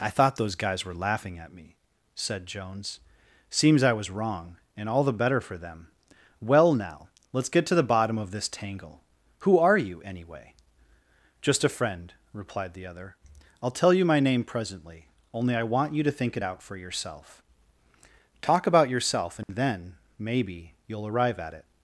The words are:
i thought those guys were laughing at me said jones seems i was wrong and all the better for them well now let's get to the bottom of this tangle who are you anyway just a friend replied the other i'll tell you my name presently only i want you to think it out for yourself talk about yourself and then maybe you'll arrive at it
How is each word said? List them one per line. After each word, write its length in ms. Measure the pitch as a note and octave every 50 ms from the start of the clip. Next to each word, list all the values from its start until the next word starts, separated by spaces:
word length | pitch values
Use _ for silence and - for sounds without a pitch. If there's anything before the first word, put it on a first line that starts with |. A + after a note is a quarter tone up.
i 80 | A2 G#2+
thought 280 | - - C3+ C3+ -
those 180 | - A2+ G#2 F#2+
guys 280 | - G#2+ G2 F#2+ F#2 -
were 120 | F#2 F2
laughing 420 | E2+ F#2 G2+ G#2+ A2 - F#2+ F2+
at 160 | E2 E2 C#2+ -
me 240 | E2+ D#2 D#2+ _ _ _ _ _ _ _ _ _
said 320 | - - - A2+ F#2+ F2+
jones 520 | F2+ - G2+ F#2+ F#2 F#2+ G2+ G2 - - - - _ _ _ _ _ _ _ _ _
seems 320 | - - - D#3 D#3 C#3 C3
i 100 | B2+ A#2
was 160 | G#2+ G#2 -
wrong 480 | F#2 G#2 A2 A2+ G2+ F2 E2+ E2+ F2 - _ _ _
and 140 | G#2 G#2+ A2
all 140 | A#2 C3+ C#3+
the 100 | C#3 A#2
better 260 | G2+ A#2+ B2+ C3+ A#2+
for 180 | - - G2
them 300 | E2+ E2+ E2+ E2 E2 E2 _ _ _ _ _ _ _ _ _ _ _ G#2+
well 300 | A2 C#3 D3+ E3 F3 D3+
now 340 | A2+ G2 F2 D#2 C#2+ D#2+ - _ _ _ _ -
let's 160 | C3 C3 -
get 180 | - E3+ E3+
to 80 | - F#3
the 80 | E3+ D3
bottom 340 | A2 A#2+ A2+ A2+ A2 A2+
of 140 | A2 G#2+ F#2
this 180 | F#2+ G#2+ - -
tangle 540 | - - A2 G2 G2 F#2 F2 D#2 D2+ - _ _ _ _ _ _ _ _
who 180 | - G3 F#3+ E3+
are 180 | E3 F3+ G#3
you 240 | G3+ B2+ F#2+ F2 D#2+
anyway 540 | - G2 F#2 F2 E2 E2 E2 C2+ A1+ - _ _ _ _ _ _ _ _ _ _ _ _ _ _ _ _ _ _
just 240 | - D3 C3 - -
a 60 | C#3
friend 460 | - - B2+ A2 F#2 F2 F2 F2 - _ _ _ -
replied 400 | G#2+ G2 - - G#2 F#2+ F2+ E2+
the 140 | F#2+ F#2
other 280 | F2+ F2 F2 F#2 F#2+ - _ _ - - - - _ _ _
i'll 80 | - B2+
tell 240 | - - - F3+ F3+
you 100 | F#3+ F#3+
my 160 | E3+ D#3 D3
name 240 | C#3 C3+ C3 A#2+ A2+
presently 640 | - - A#2+ A2 - G2 F2+ D#2+ E2+ E2 E2 D#2+ _ _ _ _ _ -
only 220 | A2+ A#2+ B2 B2
i 60 | A2+
want 320 | A#2 A2+ A#2 B2+ D3 D3+ D3+
you 80 | D3+
to 100 | D3+ D3
think 240 | C#3+ - B2+ A#2 -
it 80 | A#2+
out 200 | G2+ F#2 F#2 -
for 160 | - - G2
yourself 680 | F#2+ F2+ F2+ - - - F2+ D#2 D2 - - - - _ _ _ _ _ _ _ _ _ _ _ _ - - _ _ _ _ _ _
talk 260 | - - D#3+ F3+ -
about 220 | G3 E3+ E3 D3+
yourself 500 | B2+ B2+ B2 - - - A#2+ F2 F2 -
and 180 | - G#2+ - F#2
then 420 | A2+ C3 C#3 A2 F2+ F2 F2+ F2 _ _ _ _
maybe 580 | - G#2+ A2 A#2+ C3 A#2 F#2+ F2+ E2+ E2 E2 _ _ _
you'll 200 | - A2 G#2+ G#2+
arrive 320 | G#2+ G#2+ A#2+ B2 A#2+ A2 F#2
at 140 | E2 D#2+ D#2+
it 120 | D#2 _ _ _ _